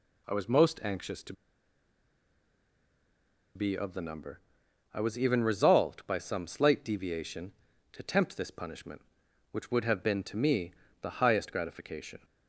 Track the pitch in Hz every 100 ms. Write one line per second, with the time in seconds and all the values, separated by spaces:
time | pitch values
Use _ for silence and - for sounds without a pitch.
0 | _ _ - 104 98 131 160 - 104 95
1 | - 92 - 98 _ _ _ _ _ _
2 | _ _ _ _ _ _ _ _ _ _
3 | _ _ _ _ _ 92 101 92 98 90
4 | 85 78 73 67 _ _ _ _ _ 107
5 | 110 113 127 123 113 98 147 165 80 -
6 | - 90 - 98 85 - 147 147 - 101
7 | 92 82 78 - 95 _ _ _ _ -
8 | - 196 180 - 92 - 85 78 82 78
9 | _ _ _ _ _ 110 - 120 113 98
10 | 110 101 - 104 147 117 85 - _ _
11 | 98 - 123 107 - 92 85 - - 78
12 | - - _ _